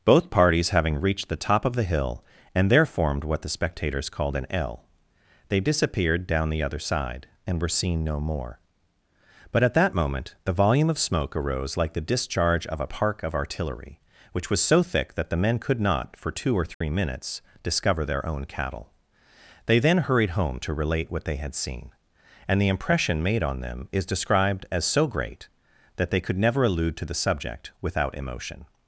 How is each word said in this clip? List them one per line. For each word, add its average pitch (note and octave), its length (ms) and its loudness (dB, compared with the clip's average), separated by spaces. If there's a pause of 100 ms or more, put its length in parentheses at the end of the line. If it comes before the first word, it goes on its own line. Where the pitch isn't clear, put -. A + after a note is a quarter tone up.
Both D3+ 260 6
parties E2+ 400 4
having D#2 300 2
reached G2 300 -2
the E2 60 -2
top G#2 300 0
of B2 80 0
the B2 100 0
hill, C#2 400 -2 (320)
and F#2+ 140 4
there C#3+ 160 8
formed D2 380 0
what D2+ 180 -2
the E2+ 80 -8
spectators D2 600 -4
called C#2+ 260 -4
an C2 140 -4
L, B1 340 -4 (680)
they G2 80 4
disappeared F#2 680 0
down D#2+ 220 0
the D#2 140 -2
other C#2+ 160 -4
side, C2+ 480 -6 (180)
and F2+ 160 -2
were E2+ 60 -2
seen E2 380 -2
no D2+ 160 -2
more; C#2+ 360 -6 (920)
but A#2 120 4
at B2 100 2
that F#3 200 4
moment C#2 420 -2 (100)
the F#2 80 -2
volume A#2 360 4
of D#3 80 0
smoke - 380 -2
arose C#2 400 -2
like E2 160 0
the - 80 -4
discharge E2+ 680 0
of D#2+ 120 -6
a D#2 80 -2
park - 380 -2
of E2 100 -4
artillery, C#2+ 680 -4 (320)
which - 200 -4
was G2 100 2
so E3+ 220 6
thick - 320 -2
that - 160 -2
the E2+ 40 0
men G#2+ 220 2
could A#2 240 -2
not, E2+ 340 0
for - 160 -6
two - 240 -2
or F2 120 2
three D#2 240 -4
minutes, D#2 500 -4 (220)
discover E2+ 420 0
their C#2+ 220 -2
own D2 180 -4
cattle. C2 460 -8 (760)
They A#2 140 4
then D#3+ 180 4
hurried B2 340 2
home D2+ 280 0
to - 120 -6
relate D#2 400 0
what D#2+ 140 -4
they D2+ 120 -2
had C#2+ 180 -8
seen, B1 340 -8 (580)
and G2 140 2
the G2+ 60 4
impression F#2+ 560 0
made G2+ 180 0
on C2+ 200 -2
them B1 300 -10
is F#2+ 140 0
described G2 680 0
as F2+ 140 -2
so D3+ 220 2
great, B1+ 400 -6 (480)
that F2+ 160 -2
they F#2+ 100 2
could - 160 -4
never A#2+ 260 2
allude E2 340 2
to - 80 -6
the C#2+ 100 -6
subject C#2 560 -4 (100)
without D#2 340 -2
emotion. C2 500 -10 (240)